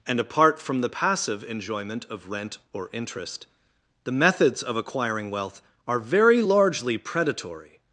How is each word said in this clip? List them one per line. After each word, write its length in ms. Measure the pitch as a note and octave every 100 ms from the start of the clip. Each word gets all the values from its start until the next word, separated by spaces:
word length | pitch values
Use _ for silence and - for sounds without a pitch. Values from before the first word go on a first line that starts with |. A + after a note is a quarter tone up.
| -
And 120 | B2
apart 400 | A2 - D#3 D3+
from 220 | - C3
the 80 | B2
passive 580 | - F3+ F#3+ - G#2
enjoyment 640 | B2 A2 G2 G#2 G#2 A2+ -
of 200 | G#2+ F#2
rent 300 | G2+ G#2+ - _
or 160 | G#2 F#2
interest, 540 | A#2 A#2 - F2 - - _ _ _ _ _
the 80 | -
methods 500 | C3 E3+ F#3 D#3 -
of 140 | - A2+
acquiring 540 | - C3+ A#2 A2 G#2
wealth 300 | G2+ G2 - _ _ -
are 120 | A#2+
very 440 | A2+ F#3 A3+ A#3+
largely 580 | G3+ G3+ G3 C#3+ B2 A2
predatory. 800 | - E3 D#3 - F2+ D#2+ D#2 _ _